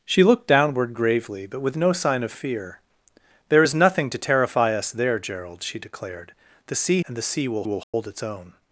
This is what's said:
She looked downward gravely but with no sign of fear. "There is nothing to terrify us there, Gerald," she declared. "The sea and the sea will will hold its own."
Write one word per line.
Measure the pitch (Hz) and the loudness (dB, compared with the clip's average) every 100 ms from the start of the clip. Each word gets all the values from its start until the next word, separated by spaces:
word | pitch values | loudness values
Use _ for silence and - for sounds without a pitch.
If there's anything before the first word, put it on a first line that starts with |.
She | - - | 0 4
looked | 185 240 - | 6 6 4
downward | 139 147 127 120 | 4 4 0 -2
gravely | 113 113 117 113 98 | 0 2 2 -2 -12
but | 98 135 | -10 -6
with | 135 | -4
no | 147 180 | 0 0
sign | 180 151 131 | 0 0 -2
of | 113 | -4
fear. | - 139 113 92 - _ _ _ _ _ _ _ | -6 -6 -6 -8 -16 _ _ _ _ _ _ _
"There | 151 | 6
is | 156 | 6
nothing | 156 185 185 135 | 4 4 4 -4
to | 117 | -6
terrify | - 135 123 127 113 | 0 0 2 2 2
us | 107 - | 0 -4
there, | 110 127 113 | -4 -2 -2
Gerald," | 104 95 87 87 | -6 -10 -12 -12
she | - 110 | -10 -10
declared. | - - 98 87 85 _ _ _ - | -14 -12 -12 -12 -16 _ _ _ -8
"The | 135 | -4
sea | - 185 160 | 0 0 0
and | |
the | 117 - | -6 -6
sea | - 135 | -4 -4
will | 107 | -4
will | 101 101 | -4 -6
hold | - 117 104 | -4 -6 -6
its | - | -10
own." | 113 101 87 _ _ | -10 -10 -16 _ _